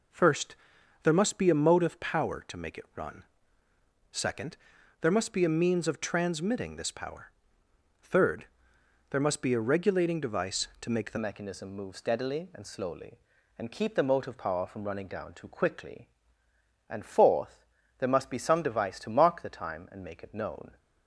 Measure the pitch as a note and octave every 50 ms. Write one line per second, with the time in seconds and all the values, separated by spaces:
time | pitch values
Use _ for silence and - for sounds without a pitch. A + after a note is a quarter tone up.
0 | _ _ _ - F3+ E3 C#3 - - - - _ - _ _ _ _ _ _ _
1 | _ D#3+ D#3 F3 D#3+ - - - F#3+ F3+ D#3+ D3 D3 D#3+ F3 F3 E3+ D#3 - _
2 | - - - E3 C3+ G2+ E2 - - - - F2 E2+ E2 - - - _ _ -
3 | D#2 D2 - - - _ _ _ _ _ _ _ _ _ _ _ _ _ _ _
4 | _ _ - - - G2+ - - G2+ D3+ - _ _ - - - - _ _ _
5 | - D#3+ F#3 A3 A3 - - G3 F3 E3 D#3+ D#3+ F3 F3+ F3+ F3 D#3+ E3 D3 -
6 | - - - E3+ F3 F3 E3+ D3+ E3 G3+ B3+ - G2 D#2 D#2 D#2 D#2+ - - -
7 | F2 D#2 - - - - _ _ _ _ _ _ _ _ _ _ _ _ _ _
8 | _ - - F#3 F3 G#2 D#2 D2+ - _ _ _ _ _ _ _ _ _ _ _
9 | _ _ - C#3 C#3 D3 C3+ - - C3 B2 A#2 A2 A#2 C#3+ F3 F3 G#3+ F#3+ F#3
10 | F3 E3+ E3+ D#3+ C#3+ A#2+ G#2 F#2+ F2+ F#2+ - - - - - _ - A#2 A#2 A2+
11 | G#2 - - A#2 A2 G#2 G2 - G#2 G2 F2+ - G2+ G2 G2 G2+ G2+ F#2+ F#2 -
12 | _ A#2+ A#2 A#2 B2+ C3 C#3 D#3 F3+ F3+ - - G#2 - - - G2+ F2 D2+ C#2+
13 | - - - _ _ _ _ _ _ _ _ - A#2 A#2 - - G#3+ A3 A3 -
14 | D3+ C3 C3+ C3+ B2+ C3+ A2+ - - G#2 F2+ F2+ F#2 - - A2 G2+ G#2 G2 G2+
15 | G2 F2+ F#2+ E2 D#2 E2+ - - - - - - - E3+ - - - - - -
16 | A#2+ _ _ _ _ _ _ _ _ _ _ _ _ _ _ _ _ _ A2+ G#2+
17 | G2+ - - - G#3 C3+ F2+ C#2 - - - _ _ _ _ _ _ _ _ _
18 | C3 B2+ C3 C3+ - - D3 A#2 - - D#3+ E3+ D#3+ C#3 A2 A2+ G2+ F#2+ - -
19 | - A#2 A2 C3 D#3+ F3 E3+ - - G2+ - - F2+ E2 D#2+ D#2+ E2+ - - G2
20 | F#2 D#2+ E2+ - - - - G#2 A2 F#2 C#2+ - - - - _ _ _ _ _
21 | _